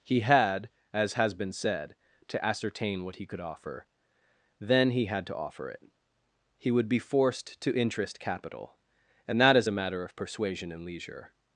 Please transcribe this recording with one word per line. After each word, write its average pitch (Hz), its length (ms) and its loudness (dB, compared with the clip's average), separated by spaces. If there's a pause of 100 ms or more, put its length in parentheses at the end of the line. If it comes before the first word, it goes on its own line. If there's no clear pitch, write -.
He 127 180 2
had, 107 480 4 (220)
as 107 220 0
has 110 200 2
been 95 180 -6
said, 90 420 -4 (340)
to - 160 -4
ascertain 104 600 -4
what 92 120 -10
he 98 100 -12
could 90 140 -10
offer. 78 460 -10 (720)
Then 127 320 4
he 123 140 0
had 95 220 -4
to - 80 -8
offer 69 340 -8
it. - 120 -14 (760)
He 127 120 -2
would 120 180 2
be 120 100 2
forced - 640 0
to 123 140 0
interest 113 440 -2
capital, - 580 -8 (500)
and 113 140 2
that 135 160 8
is 110 120 6
a 104 60 0
matter 92 300 -2
of 87 120 -10
persuasion 92 580 -4
and 85 120 -10
leisure. 85 480 -12 (240)